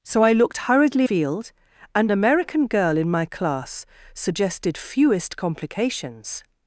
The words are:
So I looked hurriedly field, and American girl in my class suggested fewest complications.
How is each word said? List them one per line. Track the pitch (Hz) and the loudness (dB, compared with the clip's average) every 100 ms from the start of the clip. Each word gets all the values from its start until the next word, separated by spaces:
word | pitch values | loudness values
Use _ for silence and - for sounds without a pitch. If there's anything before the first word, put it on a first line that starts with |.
So | - 220 | -2 2
I | 220 | 4
looked | 226 233 - - | 6 2 0 2
hurriedly | 262 294 262 | 4 4 2
field, | 262 190 143 175 - _ _ _ - | 2 0 0 -4 -8 _ _ _ -4
and | 208 220 | 0 2
American | 202 214 320 330 311 262 | 2 4 2 0 -2 0
girl | 214 175 156 | 2 2 0
in | 165 | 0
my | 170 165 | -2 -4
class | - 170 135 131 - - - - | -4 -4 -4 -8 -16 -18 -20 -20
suggested | - - 170 196 - 170 156 | -8 -6 -2 -2 -2 -6 -6
fewest | - 262 294 185 - - | -6 2 4 2 -2 -6
complications. | 175 156 151 - 247 - 139 113 107 - _ _ | -6 -6 -8 -4 -4 -4 -12 -14 -14 -14 _ _